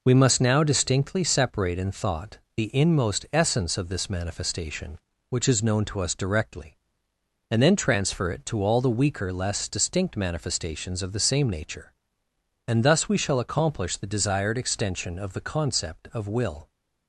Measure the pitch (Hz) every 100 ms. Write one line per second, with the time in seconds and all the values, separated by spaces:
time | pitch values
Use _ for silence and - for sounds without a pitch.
0 | 131 127 131 - 123 135 156 135 - 131
1 | 135 190 175 - 127 - 90 87 95 -
2 | 104 80 - - _ - 110 135 160 156
3 | 113 - - 151 165 120 85 - 87 92
4 | - 90 85 - 90 - 78 - 80 80
5 | _ _ _ 123 139 117 113 107 104 101
6 | 90 - 95 104 - - - _ _ _
7 | _ _ _ _ _ 110 143 202 - 107
8 | 95 - 87 - - 110 98 120 127 113
9 | 143 - 92 90 95 - - - - 175
10 | 185 107 92 85 90 - 85 78 - 90
11 | 92 104 - 135 135 80 - - - _
12 | _ _ _ _ _ _ - 117 123 160
13 | - 202 - 131 113 - 156 147 90 -
14 | 95 104 101 98 101 117 - - 104 92
15 | - 87 98 101 - 151 147 - 80 82
16 | - 120 101 113 110 73 - _ _ _